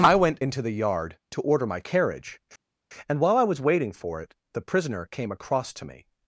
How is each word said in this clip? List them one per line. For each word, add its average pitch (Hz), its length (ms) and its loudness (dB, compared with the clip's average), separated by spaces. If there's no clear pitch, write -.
I 165 120 8
went 170 240 4
into 131 240 -2
the 113 100 -2
yard 98 480 -2
to 139 100 -6
order 143 260 2
my 90 140 -4
carriage, 113 580 -2
and 147 120 0
while 196 180 4
I 254 60 4
was 170 180 -2
waiting 147 300 2
for 82 280 -8
it 80 140 -14
the 117 100 -6
prisoner 127 440 -2
came 117 240 -8
across 123 440 -4
to - 100 -14
me. - 240 -18